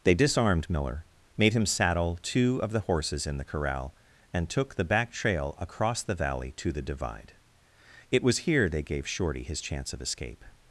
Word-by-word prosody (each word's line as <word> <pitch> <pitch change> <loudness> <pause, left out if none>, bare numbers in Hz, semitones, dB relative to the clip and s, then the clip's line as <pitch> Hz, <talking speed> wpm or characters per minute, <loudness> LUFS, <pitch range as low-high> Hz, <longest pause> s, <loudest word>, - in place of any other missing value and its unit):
They 90 - +8
disarmed 120 - +4
Miller, 75 -2 -3 0.3
made 110 0 +7
him 115 -3 +3
saddle 85 0 +2
two 125 +5 +2
of 110 - -2
the 115 0 +1
horses 80 -5 -1
in 75 -2 -4
the 70 - -6
corral, 70 -3 -4 0.4
and 85 -2 -1
took 135 +8 -1
the 100 - 0
back 110 +7 +2
trail 85 - -1
across 110 +1 -1
the 105 - -3
valley 65 -5 -3
to - - -3
the 75 - -6
divide. 70 0 -8 0.8
It 125 - +4
was 120 -2 +5
here 145 +2 +4
they 75 -2 -2
gave 70 -1 -5
Shorty 65 -1 -2
his - - -5
chance 70 -2 -6
of - - -10
escape. - - -5
85 Hz, 190 wpm, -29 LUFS, 70-115 Hz, 0.8 s, They